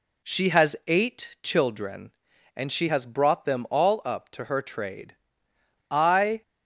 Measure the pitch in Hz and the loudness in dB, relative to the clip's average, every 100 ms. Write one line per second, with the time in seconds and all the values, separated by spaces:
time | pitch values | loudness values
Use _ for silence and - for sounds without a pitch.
0 | _ _ - - 185 165 156 - - 165 | _ _ -6 -2 4 4 4 0 0 0
1 | 240 - - - - 175 131 110 98 98 | 0 -6 -12 -6 0 2 0 -2 -10 -10
2 | 101 _ _ _ _ - 139 - 165 147 | -16 _ _ _ _ -10 -4 -2 0 -2
3 | 120 120 143 160 - 127 120 135 185 214 | -2 2 2 2 -2 -4 -2 2 2 2
4 | 123 104 _ - 120 135 - - 101 101 | -4 -8 _ -14 -6 -6 -6 -8 -8 -8
5 | - _ _ _ _ _ _ _ _ 147 | -16 _ _ _ _ _ _ _ _ 2
6 | 165 185 208 220 _ _ | 4 4 2 -4 _ _